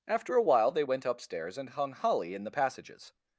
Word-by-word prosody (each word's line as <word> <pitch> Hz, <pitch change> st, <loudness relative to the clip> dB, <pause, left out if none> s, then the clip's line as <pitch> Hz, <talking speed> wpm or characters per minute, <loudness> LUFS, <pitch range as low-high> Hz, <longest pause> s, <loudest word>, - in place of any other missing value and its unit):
After 225 Hz, +2 st, -1 dB
a 245 Hz, -, +6 dB
while -, -, +5 dB
they -, -, +1 dB
went 130 Hz, -2 st, -1 dB
upstairs 125 Hz, +2 st, -5 dB
and 135 Hz, -2 st, -8 dB
hung 140 Hz, +2 st, -3 dB
holly 130 Hz, -, -1 dB
in 100 Hz, +2 st, -8 dB
the -, -, -8 dB
passages. 130 Hz, -1 st, -4 dB
130 Hz, 215 wpm, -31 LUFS, 125-150 Hz, -, a